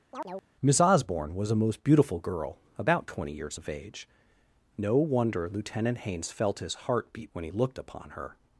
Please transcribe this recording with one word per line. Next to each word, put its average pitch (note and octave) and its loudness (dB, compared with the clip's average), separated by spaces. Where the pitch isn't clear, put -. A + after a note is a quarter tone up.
Miss C#3 6
Osborne F2+ 4
was G#2 -2
a A2+ 4
most A2 0
beautiful C#3 6
girl, D#2 -6
about D#3 0
twenty D2 -6
years D2+ -10
of D#2 -10
age. C#2+ -10
No G#2 0
wonder A#2+ 2
Lieutenant G#2+ -4
Haines F2 -6
felt G2+ -2
his E2 -8
heart - -2
beat A2+ -16
when E2+ -8
he D#2+ -8
looked A#2+ 0
upon D2+ -14
her. C#2+ -12